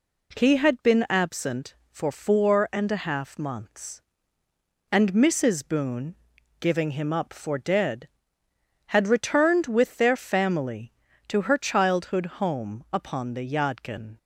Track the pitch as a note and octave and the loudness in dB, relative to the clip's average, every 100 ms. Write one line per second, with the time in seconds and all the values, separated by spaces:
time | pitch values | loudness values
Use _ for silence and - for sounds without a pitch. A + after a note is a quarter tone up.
0 | _ _ _ - B3+ C#4 D4+ B3+ A#3 A3+ | _ _ _ 0 2 4 2 2 2 2
1 | - F#3 F3+ - C#3 B2 - _ _ - | 2 0 0 -4 -6 -6 -8 _ _ -6
2 | D3+ - - G#3 G#3 G3+ G#3 G3+ G#3 G#3 | -6 -4 0 2 4 2 2 -2 -2 -4
3 | - C#3+ C#3 - C#3+ A#2+ G#2+ - - - | -4 -6 -6 -8 -8 -8 -12 -18 -18 -18
4 | _ _ _ _ _ _ _ _ _ G3+ | _ _ _ _ _ _ _ _ _ 2
5 | G#3+ G3 D4+ - C4+ E3 - D#3 C3+ B2 | 2 4 2 2 0 0 -4 -4 -2 -4
6 | D3 - _ _ _ _ E3+ E3 D#3 C#3+ | -8 -12 _ _ _ _ -2 0 -2 -4
7 | D3+ D#3+ - - D#3 C#3+ C#3+ G3 F3 A2+ | -2 -2 -6 -10 -6 -6 0 0 0 -6
8 | - _ _ _ _ _ _ _ _ G#3 | -14 _ _ _ _ _ _ _ _ 0
9 | G3+ A#3 - D4 D#4 F4 D#4+ A3+ B3+ - | 2 0 2 2 4 2 2 2 2 2
10 | A#3+ B3+ - F#3+ F#3+ E3+ B2+ A2 A#2 _ | 2 2 0 0 0 0 -4 -8 -14 _
11 | _ _ - G#3 G3 C#4 - G#3 F#3 F3+ | _ _ -4 -2 0 -2 2 2 2 0
12 | - F#3 F3+ - F#3+ C3+ G#2+ G#2+ - F#3+ | -2 -4 -4 -4 -4 -2 -6 -10 -6 -8
13 | - C#3 B2 A#2+ B2+ D3 C#3+ B2 - A2 | -6 -8 -6 -8 -4 -2 -2 -4 -10 -12
14 | A2 A2 | -12 -18